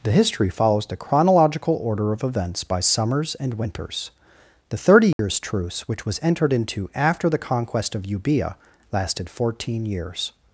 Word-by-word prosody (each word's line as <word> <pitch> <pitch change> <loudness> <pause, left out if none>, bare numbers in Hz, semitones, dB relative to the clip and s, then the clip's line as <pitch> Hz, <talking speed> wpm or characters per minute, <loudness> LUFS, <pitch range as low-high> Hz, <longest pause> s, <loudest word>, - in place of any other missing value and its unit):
The - - 0
history 215 - +3
follows 105 +1 +1
the 90 - -8
chronological 160 - +4
order 105 -5 -2
of 110 +3 -5
events 100 -9 -3
by 95 -1 -3
summers 125 - +2
and 130 -3 -5
winters. 110 -1 -6 0.6
The 110 - -5
thirty 205 - +8
years' 110 - 0
truce 90 +1 -6
which 115 - -6
was 105 - -3
entered 165 -4 +2
into 110 -6 -3
after 160 +5 +1
the 155 -2 +1
conquest 120 -6 -3
of 100 -4 -6
Euboea 105 +8 -1 0.4
lasted 95 -2 -2
fourteen 115 +1 -4
years. 90 -5 -5
115 Hz, 160 wpm, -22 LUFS, 100-150 Hz, 0.6 s, thirty